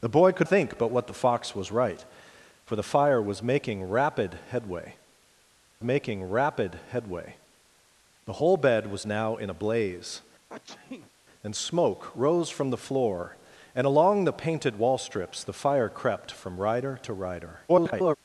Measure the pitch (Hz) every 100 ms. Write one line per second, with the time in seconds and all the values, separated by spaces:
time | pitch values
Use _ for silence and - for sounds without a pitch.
0 | 117 143 185 185 165 196 156 - 113 123
1 | 120 104 127 120 - 104 92 110 123 80
2 | - - - - - _ - 107 - 147
3 | 147 127 104 98 120 139 - 101 92 113
4 | 147 - 98 85 - 123 107 87 80 -
5 | _ _ _ _ _ _ _ _ 120 143
6 | - 101 92 110 143 147 98 80 - 123
7 | 107 87 78 - _ _ _ _ _ _
8 | _ _ - 101 156 190 139 113 104 98
9 | 107 104 110 113 104 82 107 117 101 87
10 | 85 - _ _ _ - - - - 247
11 | 127 _ _ _ 107 110 - 170 143 92
12 | - - 139 170 156 - 139 120 - 135
13 | 117 90 87 - - - - 123 139 143
14 | 180 208 170 - 160 156 139 104 120 131
15 | - 104 87 - - - 143 139 107 -
16 | 127 98 - - 95 90 101 117 135 127
17 | - 95 92 87 82 80 - 175 165 104
18 | 170 147